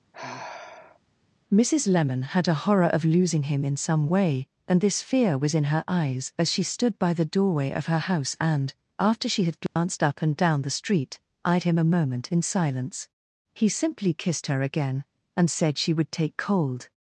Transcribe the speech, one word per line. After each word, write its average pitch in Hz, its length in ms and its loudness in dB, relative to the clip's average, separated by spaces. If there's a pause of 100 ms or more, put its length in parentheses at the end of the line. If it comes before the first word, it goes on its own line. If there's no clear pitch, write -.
(1500)
Missus 240 380 4
Lemon 139 360 2
had 180 260 0
a 151 180 0
horror 190 220 4
of 160 160 0
losing 160 380 2
him 139 200 -2
in 139 140 -2
some 156 320 0
way, 170 400 0 (180)
and 180 140 4
this 202 220 0
fear 226 340 2
was 147 160 0
in 151 120 2
her 156 220 0
eyes 139 520 -2
as 170 120 0
she 190 120 -2
stood - 340 -2
by 175 160 0
the 165 120 0
doorway 156 460 0
of - 140 -4
her 165 140 0
house 156 420 -2
and, 147 340 0 (240)
after 220 320 0
she - 140 0
had 165 160 0
glanced - 460 -2
up 147 180 0
and 156 140 0
down 156 260 2
the 139 80 -4
street, - 480 -2 (260)
eyed 175 200 2
him 170 140 2
a 165 160 4
moment 131 360 -2
in 170 120 0
silence. 139 680 -4 (460)
He 220 140 0
simply 208 440 -2
kissed - 360 -4
her 139 120 0
again 135 420 -2 (320)
and 175 140 4
said 156 300 0
she 165 160 0
would 156 180 0
take 156 240 -2
cold. 139 540 -2 (200)